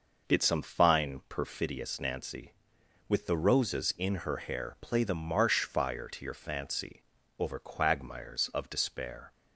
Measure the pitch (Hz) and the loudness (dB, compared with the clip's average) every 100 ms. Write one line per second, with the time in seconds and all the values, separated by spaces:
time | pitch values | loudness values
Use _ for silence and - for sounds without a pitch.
0 | _ _ _ 90 - 80 - - 87 80 | _ _ _ 2 4 0 -2 6 8 8
1 | 71 67 _ - 71 - 82 65 60 - | 2 -6 _ -4 -4 -2 -4 -2 -6 -4
2 | 69 64 - 64 - _ _ _ _ _ | -4 -4 -8 -10 -12 _ _ _ _ _
3 | _ 101 - 85 90 135 117 69 - - | _ 0 2 2 4 4 2 -2 -4 -2
4 | 95 92 - 69 - 64 57 - - 120 | -2 0 -2 -4 -4 -4 -6 -10 -2 0
5 | 104 85 80 85 110 - - - 65 60 | 2 0 0 2 4 2 0 0 0 -2
6 | 58 - 67 - - 71 69 - - - | -8 -8 -8 -8 -4 -4 -4 -6 -6 -14
7 | _ _ _ - 85 67 - - 78 78 | _ _ _ -4 -4 -4 -10 0 2 2
8 | 64 60 57 58 - 69 - - - - | -2 -10 -8 -6 -2 -2 -4 -4 -4 -4
9 | 62 58 - _ _ | -8 -8 -16 _ _